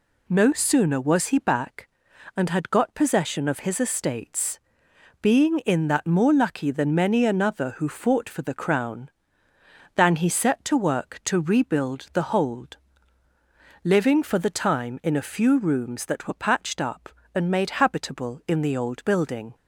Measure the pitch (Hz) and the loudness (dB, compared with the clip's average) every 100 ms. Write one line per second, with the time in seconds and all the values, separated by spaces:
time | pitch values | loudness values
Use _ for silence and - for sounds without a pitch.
0 | _ _ _ 185 226 302 - 285 170 135 | _ _ _ 4 4 2 2 4 4 2
1 | 131 175 - 277 - 123 135 - - _ | 2 0 2 0 2 0 -2 -14 -20 _
2 | _ _ - - 180 180 170 208 - - | _ _ -10 -4 -2 -2 0 0 0 0
3 | 302 214 151 - 143 139 190 185 254 - | 0 2 -2 -2 -2 -2 -4 -4 -4 -2
4 | 156 120 - - - - _ _ _ _ | -4 -6 -8 -8 -6 -8 _ _ _ _
5 | - _ 208 247 311 320 - 170 156 147 | -20 _ 2 4 4 2 0 0 2 0
6 | - 170 254 294 226 - 147 135 147 160 | 2 4 4 4 2 -2 -4 0 0 2
7 | 190 233 240 190 202 214 131 - 151 - | 2 2 2 2 0 -2 -6 -4 -8 -2
8 | 233 262 - - 147 131 - 143 120 113 | 0 0 -2 -10 -8 -8 -2 -2 -2 -8
9 | 127 _ _ _ _ _ _ - - - | -14 _ _ _ _ _ _ -20 -6 2
10 | 175 160 170 - 240 - - 294 180 131 | 4 4 0 0 0 0 -2 0 2 -2
11 | - - - 190 156 226 254 151 131 131 | -4 -12 -2 -2 2 2 2 0 -2 -6
12 | - 180 - 208 139 120 131 - _ _ | -6 -6 -2 0 -2 -4 -14 -20 _ _
13 | _ _ _ _ _ _ - - 180 196 | _ _ _ _ _ _ -20 -8 2 2
14 | 226 294 294 196 202 - 208 139 120 127 | 4 2 2 -2 -2 -2 0 0 -4 -6
15 | 170 147 - - 233 277 185 135 120 120 | -2 -2 -2 0 2 4 2 0 -2 -8
16 | - 147 - - - - - - 135 - | -6 -6 -6 -6 -2 -2 -4 -6 -6 -6
17 | - _ _ 185 175 185 190 - 277 147 | -18 _ _ -4 -2 0 -2 0 0 0
18 | - 143 123 120 - 160 151 131 120 123 | -8 -8 -8 -8 -2 0 0 0 -4 -4
19 | - 196 156 120 113 - | -2 0 0 -6 -10 -18